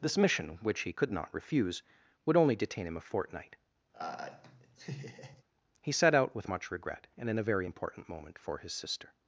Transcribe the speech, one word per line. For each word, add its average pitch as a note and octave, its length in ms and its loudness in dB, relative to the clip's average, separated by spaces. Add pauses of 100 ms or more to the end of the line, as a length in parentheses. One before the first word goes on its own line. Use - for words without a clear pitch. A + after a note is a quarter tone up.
This D3+ 160 2
mission, F2 440 4
which G#2+ 200 2
he F2+ 120 -4
could C3 200 0
not F#2+ 240 -4
refuse, G2+ 480 0 (420)
would D#3 120 4
only D3+ 180 8
detain G2+ 320 -2
him E2 100 -6
a E2+ 40 -6
fortnight: - 560 -6 (2250)
he D3 120 -4
set D#3+ 200 6
out C3+ 220 4
with G2+ 160 -6
much F#2 240 -4
regret, E2+ 360 -8 (100)
and A#2 100 -6
in A2 100 0
a G#2+ 60 0
very G2 220 2
important - 440 -8
moment D#2 300 -12
for D2+ 220 -6
his - 140 -10
sister. - 400 -8 (160)